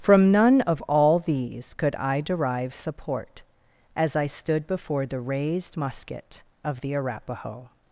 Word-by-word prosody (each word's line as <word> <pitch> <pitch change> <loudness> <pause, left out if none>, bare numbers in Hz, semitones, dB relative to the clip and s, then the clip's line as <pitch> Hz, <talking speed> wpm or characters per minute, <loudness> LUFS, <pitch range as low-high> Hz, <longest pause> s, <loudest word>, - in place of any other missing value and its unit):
From 195 -1 +8
none 235 +6 +7
of 165 - -1
all 150 +3 +6
these 130 -7 -4
could 145 -3 0
I 135 +1 -1
derive 130 -6 -2
support, - - -7 0.5
as 160 -2 0
I 150 -1 +2
stood 155 +2 -1
before 155 -7 -3
the 130 -1 -6
raised 145 +8 -4
musket 140 -5 -7 0.2
of 145 -4 -5
the 140 0 -5
Arapaho. 125 -1 -7
145 Hz, 145 wpm, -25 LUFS, 130-165 Hz, 0.5 s, From